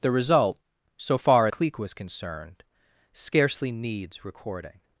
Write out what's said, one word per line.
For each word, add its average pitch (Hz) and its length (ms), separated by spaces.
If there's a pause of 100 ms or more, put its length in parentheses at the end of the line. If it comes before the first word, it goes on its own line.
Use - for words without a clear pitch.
The 131 100
result, 127 480 (380)
so 131 220
far 123 300
Cleek 151 320
was 104 160
concerned, 87 680 (480)
scarcely 139 580
needs 113 540
recording. 92 560 (200)